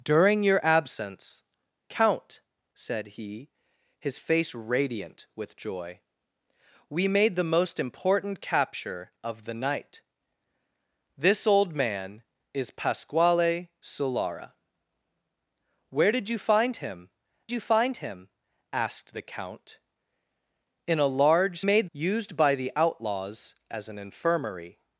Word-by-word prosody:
"During 190 - +6
your 195 -1 +5
absence, 150 - 0 0.5
Count," - - +1 0.3
said 110 -3 -5
he, 110 +6 -10 0.5
his 140 -3 -3
face 165 -4 0
radiant 120 -1 -3
with - - -9
joy, 90 -1 -8 0.9
"we 175 +6 +1
made 200 0 +4
the 175 -2 0
most 170 +1 +2
important 195 +9 -1
capture 90 0 -2
of 115 -1 -7
the 115 - -7
night! 135 +5 -4 1.1
This 190 +10 +3
old 200 -5 +4
man 105 -5 -3 0.3
is 130 -3 -4
Pasquale 170 +1 +2
Solara!" 130 -3 -4 1.4
"Where 205 - +4
did 230 -3 -2
you 230 -1 -2
find 225 +4 +3
him 90 -1 -10 0.4
you 240 - -2
find 235 +4 +2
him?" 95 0 -10 0.4
asked - - -4
the - - -7
Count. - - -11 1.1
"In 165 -3 +2
a 145 - +5
large 165 +7 +4
made 200 +1 +4
used 190 +8 -2
by 145 -3 +5
the 130 -1 -4
outlaws 110 -10 -1 0.2
as 105 - -7
an 105 -1 -11
infirmary. 100 - -3
155 Hz, 115 wpm, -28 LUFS, -, 1.4 s, During